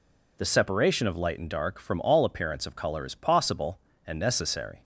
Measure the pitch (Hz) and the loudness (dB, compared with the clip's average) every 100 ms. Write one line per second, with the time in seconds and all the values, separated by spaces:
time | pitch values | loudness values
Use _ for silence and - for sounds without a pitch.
0 | _ _ _ _ - 123 101 98 165 - | _ _ _ _ 2 4 4 4 2 2
1 | 110 82 85 - 82 80 85 - - 90 | -2 0 -2 -4 -6 -4 -4 -6 -4 -2
2 | - 156 113 - 82 73 - - 80 78 | 4 4 4 0 -4 -4 -8 -6 -4 -4
3 | 65 - - 170 - 87 76 98 _ _ | -8 -4 2 2 2 -2 -4 -6 _ _
4 | - 78 107 117 78 - 52 50 | -10 -2 0 0 -2 -4 -8 -12